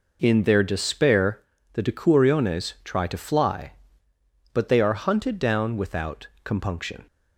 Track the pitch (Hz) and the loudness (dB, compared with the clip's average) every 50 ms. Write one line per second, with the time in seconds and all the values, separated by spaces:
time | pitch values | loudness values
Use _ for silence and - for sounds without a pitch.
0 | _ _ _ _ - 120 113 110 98 117 107 104 101 92 98 95 - - - - | _ _ _ _ 2 2 4 4 4 4 4 4 4 2 -2 -4 -4 -6 -2 0
1 | 156 143 113 98 95 101 110 - _ _ _ _ _ _ _ - 101 - - - | 2 4 4 4 2 0 -2 -6 _ _ _ _ _ _ _ -4 -4 -4 -6 0
2 | - 170 156 139 131 131 147 156 123 98 82 85 - - - _ _ - - 98 | 2 4 4 6 6 4 4 2 0 0 -2 -4 -6 -8 -12 _ _ -6 -4 -4
3 | 92 87 - 95 - - 151 151 143 101 95 92 92 - - _ _ _ _ _ | -4 -4 -6 -10 -6 -2 0 0 0 0 -2 -6 -12 -16 -20 _ _ _ _ _
4 | _ _ _ _ _ _ _ _ _ _ _ 120 113 - 127 120 107 104 110 - | _ _ _ _ _ _ _ _ _ _ _ -4 0 2 2 4 4 2 0 -2
5 | - 190 208 214 - 262 220 185 139 117 110 107 107 113 117 104 98 - - 85 | -2 -2 -2 -2 -2 -4 -4 -2 -2 0 0 0 -2 -2 -4 -4 -6 -6 -6 -6
6 | 80 78 76 - - - _ _ _ - 113 95 - 101 87 82 - - - - | -6 -8 -10 -12 -18 -20 _ _ _ -6 -6 -4 -4 -6 -6 -6 -10 -12 -14 -14
7 | - _ _ _ _ _ _ | -20 _ _ _ _ _ _